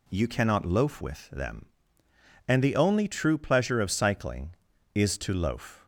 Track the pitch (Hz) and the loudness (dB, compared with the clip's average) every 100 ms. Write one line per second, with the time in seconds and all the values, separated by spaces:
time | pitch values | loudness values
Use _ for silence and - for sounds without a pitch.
0 | _ 95 117 - 113 101 85 98 147 - | _ -2 -2 2 2 2 2 0 0 -4
1 | 65 - - 67 64 55 - _ _ _ | -12 -12 -14 -8 -8 -8 -18 _ _ _
2 | _ _ _ - - 131 135 - 175 214 | _ _ _ -14 0 2 2 4 2 2
3 | 208 - 156 156 - 131 120 120 98 - | -2 -2 0 0 2 2 2 0 0 2
4 | 104 101 67 62 78 - _ _ _ 104 | 0 0 -6 -8 -12 -14 _ _ _ 2
5 | 104 - - 92 78 60 - - | 2 0 -2 0 0 -4 -12 -20